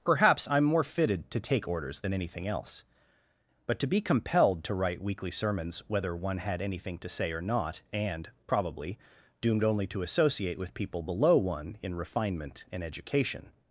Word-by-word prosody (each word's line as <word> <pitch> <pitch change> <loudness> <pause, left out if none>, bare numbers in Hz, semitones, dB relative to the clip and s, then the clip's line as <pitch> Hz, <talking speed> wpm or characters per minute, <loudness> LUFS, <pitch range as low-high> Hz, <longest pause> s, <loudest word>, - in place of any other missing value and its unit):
Perhaps - - +6
I'm 145 0 +5
more 155 +2 +4
fitted 135 - 0
to - - -2
take - - 0
'orders' 75 -5 -3
than 100 -1 -3
anything 90 0 -5
else; 105 -10 -4 0.8
but - - 0
to 140 - +1
be 200 - +3
compelled 120 - +3
to 105 - -3
write 90 -2 -1
weekly 95 -3 -5
sermons 90 -4 +2
whether 100 -4 -2
one 95 +2 -4
had 90 0 -4
anything 95 -3 -5
to - - -9
say 80 - 0
or 80 - -4
not, 95 -4 -2
and, 100 -7 -3 0.2
probably, - - -2 0.4
doomed 110 -2 +2
only 105 -3 +2
to 95 0 -5
associate 95 - +4
with 95 -1 -7
people 95 -4 -5
below 105 - +5
one 90 +3 -4
in 95 -3 -6
refinement 85 -4 -4
and 90 - -6
education! 130 - -2
95 Hz, 175 wpm, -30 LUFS, 85-110 Hz, 0.8 s, Perhaps